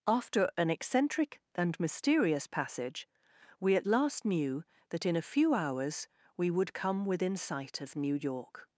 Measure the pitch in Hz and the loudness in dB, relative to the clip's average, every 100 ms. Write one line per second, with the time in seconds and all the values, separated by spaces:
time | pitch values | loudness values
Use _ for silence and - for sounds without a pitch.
0 | - 240 - 214 185 - 165 165 - 254 | 2 2 2 0 2 2 2 0 0 2
1 | 285 - 302 - _ - 175 160 165 - | 2 0 -2 -4 _ -2 -2 0 -2 0
2 | 277 311 180 147 - - 139 - 123 - | 2 4 4 0 -2 -4 -4 -6 -8 -8
3 | - _ _ _ - - 190 190 196 226 | -16 _ _ _ -20 -4 2 2 4 2
4 | 285 - 214 175 139 135 - _ _ 165 | 2 -2 0 0 0 -2 -8 _ _ -4
5 | 180 170 - 277 320 240 151 131 139 151 | 0 0 0 2 2 2 0 -2 -4 -6
6 | - _ _ - 175 175 185 - 190 190 | -12 _ _ -2 0 0 -2 -2 -2 -2
7 | 196 180 185 190 - 143 135 - 139 151 | -2 -2 -2 -2 -4 -6 -6 -10 -8 -4
8 | 143 143 143 127 123 - - | -2 0 -2 -4 -8 -18 -20